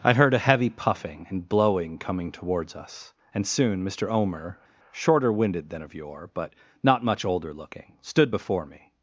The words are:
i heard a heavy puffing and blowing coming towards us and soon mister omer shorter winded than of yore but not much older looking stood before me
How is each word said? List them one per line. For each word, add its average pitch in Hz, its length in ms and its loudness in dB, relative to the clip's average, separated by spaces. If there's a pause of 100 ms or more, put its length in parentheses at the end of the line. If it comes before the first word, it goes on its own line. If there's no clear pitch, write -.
i 123 100 6
heard 131 200 6
a 123 60 4
heavy 123 320 4
puffing 82 580 -4
and 92 180 -6
blowing 95 520 2
coming 90 320 -6
towards 87 440 -6
us - 380 -16 (220)
and 101 100 -2
soon 104 380 0
mister 95 260 -4
omer 92 480 -2 (320)
shorter 143 400 2
winded 98 380 0
than 80 140 -10
of 76 120 -16
yore 76 400 -14
but 82 220 -8 (260)
not 131 220 2
much 110 220 0
older 85 260 -2
looking - 480 -18
stood 143 320 2
before 95 380 -4
me - 240 -20 (100)